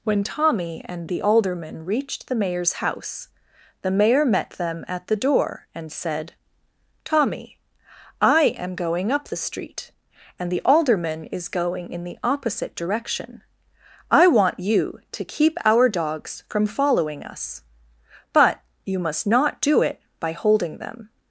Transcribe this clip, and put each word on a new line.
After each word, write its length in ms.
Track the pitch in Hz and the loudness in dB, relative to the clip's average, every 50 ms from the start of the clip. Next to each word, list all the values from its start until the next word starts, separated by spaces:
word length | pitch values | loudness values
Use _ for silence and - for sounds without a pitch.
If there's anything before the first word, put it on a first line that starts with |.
| _ | _
When 200 | 220 208 202 202 | 0 0 0 0
Tommy 600 | - - - 302 320 262 190 175 165 165 - - | -2 -2 2 2 2 2 2 -2 -4 -6 -8 -8
and 240 | - 175 170 170 156 | -8 -8 -8 -4 -4
the 120 | 180 165 | -4 0
alderman 640 | - 208 220 226 202 190 180 170 160 156 165 160 160 | 2 4 4 6 4 2 -4 -4 -8 -10 -10 -10 -4
reached 420 | 170 208 262 277 - - - - | -2 -2 -2 -2 -6 -10 -12 -6
the 80 | - 262 | -4 0
mayor's 380 | 226 208 185 180 180 175 - - | 0 0 0 0 0 -2 -2 -2
house 540 | - 208 165 - - - - - - - _ _ _ _ _ _ _ _ _ _ _ - | -2 -2 -4 -4 -4 -10 -12 -12 -12 -16 _ _ _ _ _ _ _ _ _ _ _ -2
the 80 | 185 | 0
mayor 340 | 190 196 208 220 247 285 302 | 2 4 4 4 4 4 4
met 260 | 262 208 170 - _ | 4 2 2 0 _
them 320 | - - 175 170 165 170 - | -6 -6 -4 -4 -4 -6 -6
at 200 | - 180 180 - | -6 -8 -8 -2
the 80 | - 220 | -2 -2
door 520 | 208 247 277 294 220 160 - - - _ _ _ | 0 2 2 2 2 2 0 -4 -12 _ _ _
and 160 | 170 160 156 | -12 -10 -10
said: 420 | - - - 165 151 160 160 165 _ _ _ _ _ _ _ _ _ _ _ _ _ _ _ | -12 -8 -6 -4 -4 -4 -6 -10 _ _ _ _ _ _ _ _ _ _ _ _ _ _ _
"Tommy, 540 | - 311 311 285 214 165 - - - - _ _ _ _ _ _ _ - - - - _ _ | 0 2 2 2 2 -2 -6 -12 -18 -20 _ _ _ _ _ _ _ -20 -20 -20 -20 _ _
I 360 | 208 226 285 320 311 233 - | 2 2 4 4 2 2 0
am 180 | - - 185 180 | -2 -8 -8 -6
going 360 | 170 175 165 170 175 190 214 | -4 -4 -2 -2 -2 -2 -2
up 160 | 269 285 277 | -2 -4 -4
the 80 | - - | -6 -8
street, 560 | - - - - - - - _ - - - _ _ _ _ _ _ - - _ _ | -8 -8 -8 -8 -8 -10 -10 _ -14 -14 -14 _ _ _ _ _ _ -20 -20 _ _
and 120 | 180 175 | -4 -4
the 120 | 185 - - | -4 0 2
alderman 600 | - 277 330 311 277 220 175 170 165 156 160 - | 4 4 4 4 2 2 2 0 -4 -6 -6 -8
is 220 | - - 180 170 | -8 -8 -8 -8
going 460 | - - 180 170 175 180 180 175 - - | -6 -4 -2 -2 -2 -2 -4 -8 -8 -8
in 100 | 175 175 | -8 -8
the 140 | 175 - _ - | -8 -8 _ -2
opposite 520 | 233 277 277 - 220 - - 165 - _ | -2 -2 0 -2 -4 -4 -4 -6 -6 _
direction. 680 | - 170 175 202 233 220 - - - - - - - _ _ _ _ _ _ _ _ _ _ - _ _ _ | -6 -4 -2 -2 -4 -4 -6 -8 -8 -8 -12 -14 -20 _ _ _ _ _ _ _ _ _ _ -20 _ _ _
I 160 | 220 269 349 | 6 6 8
want 340 | 370 277 220 190 180 - - | 8 6 6 4 2 0 -2
you 420 | 180 196 226 190 160 - - - _ _ | -2 2 2 2 2 0 -6 -12 _ _
to 140 | - - 185 | -10 -10 -10
keep 340 | - - - 294 311 311 - - | -10 0 2 2 2 2 2 2
our 220 | 220 220 233 254 | 4 4 6 4
dogs 580 | 247 - 175 160 151 156 156 _ - - - _ _ | 4 2 0 -2 -2 -4 -6 _ -12 -16 -16 _ _
from 160 | - 208 214 | 0 0 0
following 580 | 208 - - 277 294 262 190 156 151 151 143 - | 0 0 0 2 2 2 2 0 -2 -4 -8 -12
us; 380 | - - - - - - - _ _ _ _ _ _ _ _ _ _ - - _ _ _ | -14 -12 -12 -12 -12 -12 -16 _ _ _ _ _ _ _ _ _ _ -20 -20 _ _ _
but 260 | 302 254 185 - - _ _ _ _ _ | 6 6 6 4 -2 _ _ _ _ _
you 120 | 196 190 | -4 -4
must 300 | 185 175 165 - - - | -2 -2 -2 -4 -2 0
not 340 | 202 220 247 294 - - _ | 2 2 2 2 0 -4 _
do 220 | - 277 311 247 165 | 0 2 4 4 2
it 180 | 147 - _ _ _ _ _ | 2 -2 _ _ _ _ _
by 120 | - 160 | -6 -6
holding 480 | 165 - - 208 214 208 190 160 151 - | -6 -2 2 2 2 2 0 -4 -6 -10
them." 320 | - - 50 - - - _ _ _ _ | -10 -12 -12 -14 -18 -20 _ _ _ _